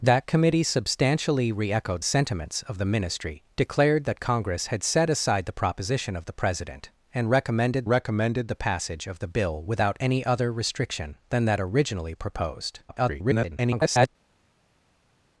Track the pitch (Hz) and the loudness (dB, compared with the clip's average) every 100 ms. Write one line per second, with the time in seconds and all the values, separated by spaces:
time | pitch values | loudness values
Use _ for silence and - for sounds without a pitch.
0 | 120 123 - 160 165 165 160 - 104 - | 6 4 4 4 4 4 0 -2 -2 0
1 | 131 151 - 139 117 104 107 110 - 87 | 2 2 0 0 0 0 0 0 -2 -4
2 | - 139 139 92 80 - - 95 98 110 | 0 2 2 -2 -4 -8 -8 -4 0 0
3 | 87 - - 76 _ - 131 - 147 151 | -2 -4 -8 -10 _ -4 -2 4 4 4
4 | 139 104 - 120 101 87 - 110 - 160 | 0 -4 0 0 0 -4 -4 -4 0 2
5 | 165 147 - 104 85 - 107 - 95 131 | 2 0 0 0 -2 -2 -2 -2 -4 -2
6 | - 90 85 - 98 90 - 67 - _ | -2 -6 -8 -2 -2 -2 -8 -12 -18 _
7 | _ 127 113 131 - 113 120 131 110 123 | _ -4 2 2 2 0 2 0 2 0
8 | - 107 113 120 110 110 - 90 - 80 | 2 0 2 0 -4 -4 -2 -2 -4 -8
9 | - 92 90 117 92 78 85 110 104 - | -8 -8 -4 0 0 -2 -4 0 0 2
10 | 131 131 127 123 120 117 110 - 127 - | 0 0 0 0 0 0 -4 -4 -4 -4
11 | 76 - _ 123 113 101 92 120 143 98 | -8 -12 _ 2 2 2 2 2 2 -2
12 | 82 80 - - 82 - - - - - | -6 -6 -6 -4 -4 -4 -12 -12 -16 -2
13 | 120 151 - 110 117 - 123 117 - 123 | -2 0 0 0 0 0 0 2 2 4
14 | 123 _ _ _ _ _ _ _ _ _ | 2 _ _ _ _ _ _ _ _ _
15 | _ _ _ _ | _ _ _ _